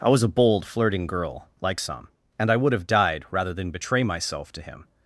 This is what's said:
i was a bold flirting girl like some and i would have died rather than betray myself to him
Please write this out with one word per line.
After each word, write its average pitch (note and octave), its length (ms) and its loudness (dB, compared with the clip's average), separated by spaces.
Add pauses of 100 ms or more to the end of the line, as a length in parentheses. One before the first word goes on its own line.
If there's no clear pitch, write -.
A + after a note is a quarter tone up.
i A2+ 60 4
was B2+ 140 6
a A#2 40 4
bold G#2+ 380 4
flirting G2 420 0
girl E2+ 440 -6 (120)
like F#2 200 -4
some - 300 -10 (300)
and A2 120 0
i A2+ 60 4
would C3 160 2
have F#2 140 -2
died F2 440 2
rather F#2 240 -2
than F2+ 160 -6
betray B2 320 -2
myself E2+ 500 -4
to D#2+ 80 -14
him - 260 -18 (180)